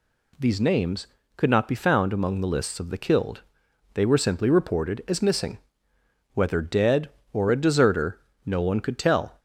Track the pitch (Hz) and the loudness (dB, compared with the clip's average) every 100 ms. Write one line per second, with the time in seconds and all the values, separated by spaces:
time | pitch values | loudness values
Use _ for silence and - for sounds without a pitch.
0 | _ _ _ _ 131 98 131 170 85 98 | _ _ _ _ -2 2 0 0 -2 -6
1 | - _ _ - 143 117 - 127 180 131 | -12 _ _ -2 2 2 0 -2 2 2
2 | 95 101 95 95 95 87 - - 85 90 | 2 0 -2 -2 -2 -2 -4 -10 -8 -8
3 | - 151 - - _ _ _ _ _ - | 0 0 0 -12 _ _ _ _ _ -2
4 | 104 139 - 87 110 175 - 85 82 110 | 2 2 0 -2 2 2 0 -4 -4 -6
5 | - 175 202 185 - - _ _ _ _ | -6 -2 0 -2 -6 -10 _ _ _ _
6 | _ _ _ - 92 87 80 104 107 139 | _ _ _ -2 0 -2 0 2 2 2
7 | 151 _ _ 110 98 127 160 147 117 85 | -2 _ _ -2 0 2 2 4 4 4
8 | 76 - _ _ - 92 87 104 - 123 | -2 -6 _ _ -4 -2 0 0 -4 -2
9 | 170 127 - _ | 0 0 -2 _